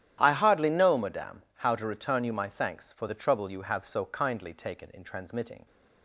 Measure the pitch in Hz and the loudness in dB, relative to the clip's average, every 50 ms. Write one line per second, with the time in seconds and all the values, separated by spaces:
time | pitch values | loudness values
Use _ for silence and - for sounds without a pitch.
0 | _ _ _ - - 143 143 139 196 214 202 160 151 151 160 175 190 185 160 123 | _ _ _ 4 4 4 6 6 6 6 6 6 4 2 4 4 6 6 6 4
1 | 104 95 80 82 - 50 - 107 _ _ _ - - 123 117 110 110 110 104 - | 0 -2 -4 -6 -8 -10 -14 -18 _ _ _ -2 0 0 0 0 -2 -6 -6 -6
2 | - - 135 123 120 117 113 104 98 98 - - 135 98 82 - - - - - | -2 0 0 0 0 -2 -2 -4 -4 -6 -4 -4 -4 -4 -4 -8 -18 -20 -10 -8
3 | 113 104 110 - - 147 135 107 101 95 98 95 95 110 113 95 - - - 107 | -6 -6 -6 -2 2 2 2 2 0 -6 -6 -8 -4 -4 -4 -4 -4 -4 -4 -4
4 | 95 - - - 143 131 120 104 92 85 82 - - 107 90 - 82 - - 92 | -4 -4 -4 -2 -2 -2 -2 -4 -8 -12 -14 -10 -10 -10 -10 -10 -14 -18 -18 -18
5 | 90 - - 95 92 85 - 120 113 - - - - _ _ _ _ _ _ _ | -16 -10 -10 -10 -10 -8 -6 -6 -6 -8 -10 -18 -20 _ _ _ _ _ _ _